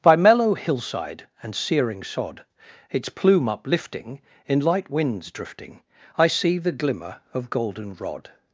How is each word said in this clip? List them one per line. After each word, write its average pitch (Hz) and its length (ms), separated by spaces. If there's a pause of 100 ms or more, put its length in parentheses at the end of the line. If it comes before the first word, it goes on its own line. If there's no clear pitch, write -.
By 160 140
mellow 214 400
hillside 87 720 (160)
and 110 120
searing 117 460
sod, - 420 (460)
Its 135 200
plume 185 380
uplifting, 117 720 (280)
in 139 120
light 165 300
winds 139 400
drifting, - 520 (340)
I 160 100
see 175 320
the 170 140
glimmer 120 480 (140)
of 127 160
golden 104 440
rod. 87 360 (240)